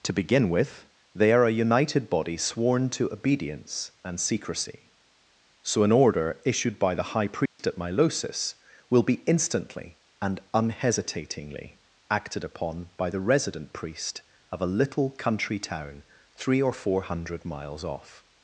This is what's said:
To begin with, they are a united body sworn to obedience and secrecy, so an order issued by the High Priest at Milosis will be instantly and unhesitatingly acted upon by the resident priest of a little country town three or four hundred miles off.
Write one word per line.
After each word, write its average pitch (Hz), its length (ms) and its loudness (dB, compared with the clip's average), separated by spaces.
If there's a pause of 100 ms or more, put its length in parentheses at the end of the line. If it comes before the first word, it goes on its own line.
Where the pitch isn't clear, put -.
To 104 100 -4
begin 104 360 4
with, 95 380 0 (260)
they 107 180 6
are 120 140 8
a 113 140 2
united 117 500 2
body 85 260 0
sworn 123 540 0
to 123 240 -2
obedience 104 800 -4 (120)
and 90 160 -8
secrecy, - 720 -6 (680)
so - 220 2
an 104 80 6
order 101 520 4
issued 120 360 0
by 92 160 2
the 87 180 -4
High 107 140 2
Priest - 400 -4
at - 100 -2
Milosis 92 800 -2 (340)
will 120 140 6
be - 240 2
instantly - 720 -2 (200)
and 98 200 -2 (160)
unhesitatingly 90 1200 -2 (320)
acted - 340 -2
upon 85 540 -8
by 90 140 -2
the 95 100 -4
resident 95 540 -2
priest - 480 -10 (300)
of 90 100 -6
a 92 140 0
little 139 340 0
country 110 500 -4
town 73 440 -10 (300)
three 131 280 0
or 131 120 0
four 95 280 0
hundred 85 420 -8
miles 73 400 -10
off. - 400 -10 (200)